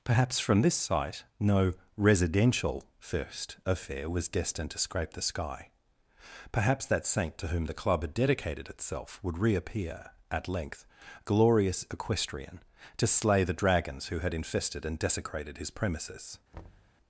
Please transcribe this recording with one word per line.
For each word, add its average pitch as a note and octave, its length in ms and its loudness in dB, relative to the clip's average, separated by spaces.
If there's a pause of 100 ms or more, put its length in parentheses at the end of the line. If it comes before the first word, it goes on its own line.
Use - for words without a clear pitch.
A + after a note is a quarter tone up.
Perhaps B2 360 2
from G#2 220 4
this E3+ 140 4
site D#2+ 500 -2 (140)
no G2 340 4 (220)
'residential' G2 880 4 (160)
first - 680 -8
affair D2+ 440 -2
was E2+ 200 -2
destined D#2+ 420 -4
to - 80 -8
scrape - 320 -4
the - 100 -10
sky? - 500 -6 (840)
Perhaps B2 320 2
that F2+ 200 2
saint E2+ 320 0
to F#2 100 -6
whom E2 180 0
the D#2 80 -6
club F2+ 280 0
had D#2 120 -6
dedicated B2 560 0
itself - 540 -10
would E2+ 140 -2
reappear, F#2+ 760 0 (200)
at D#2+ 160 -4
length, E2+ 380 -6 (400)
glorious G#2+ 680 4
equestrian, - 720 -6 (340)
to A#2+ 100 2
slay G2+ 360 4
the F2 100 0
dragons E2+ 540 0
who E2+ 120 -6
had D#2+ 140 -2
infested - 520 -4
and D#2 140 -4
desecrated D#2 580 -4
his - 140 -8
premises? - 680 -6 (720)